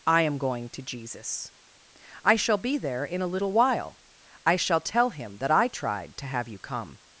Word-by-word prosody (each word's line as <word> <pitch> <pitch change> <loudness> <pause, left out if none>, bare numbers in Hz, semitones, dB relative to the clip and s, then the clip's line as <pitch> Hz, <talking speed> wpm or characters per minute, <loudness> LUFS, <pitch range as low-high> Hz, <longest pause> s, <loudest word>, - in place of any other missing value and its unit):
I 165 +1 +7
am 145 -3 0
going 125 -3 -3
to 135 - -10
Jesus. 120 -3 -6 0.7
I 215 +3 +8
shall 220 0 +3
be 250 +8 -1
there 130 - -3
in 180 +4 -4
a 185 - 0
little 190 +2 -1
while. 240 +5 +3 0.5
I 165 - +6
shall 165 -2 +2
tell 240 +2 +2
him 115 - -11
that 135 +5 -1
I 190 +9 +6
tried 105 - -5
to 140 - -8
have 125 -3 -3
you 110 -3 -11
come!" - - -8
155 Hz, 200 wpm, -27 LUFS, 125-200 Hz, 0.7 s, I